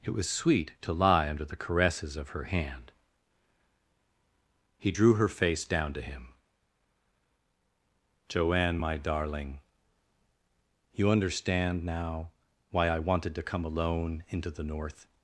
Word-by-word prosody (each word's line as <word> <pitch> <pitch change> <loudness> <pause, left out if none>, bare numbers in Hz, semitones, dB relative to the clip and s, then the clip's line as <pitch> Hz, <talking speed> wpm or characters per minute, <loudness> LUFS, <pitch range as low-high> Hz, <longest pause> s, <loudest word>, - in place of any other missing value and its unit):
It - - -4
was - - -2
sweet - - +2
to - - -3
lie 85 -3 +5
under 75 +1 -5
the 75 - -10
caresses 85 -4 +1
of 75 -3 -9
her - - -7
hand. 70 -8 -4 1.9
He - - 0
drew 110 +5 +7
her 105 -1 +3
face 85 -3 +1
down 75 -5 -1
to - - -7
him. 60 -4 -13 1.9
"Joanne, 85 0 +2
my 80 -1 -2
darling, 75 -2 -4 1.3
you 100 - +2
understand 90 -3 +1
now 85 -1 -5 0.4
why 85 -1 +3
I 80 -1 +1
wanted 90 +1 -1
to - - -4
come 90 - -4
alone 80 0 -3
into 90 -2 -5
the 75 +1 -9
North?" 75 0 -8
80 Hz, 130 wpm, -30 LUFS, 75-90 Hz, 1.9 s, drew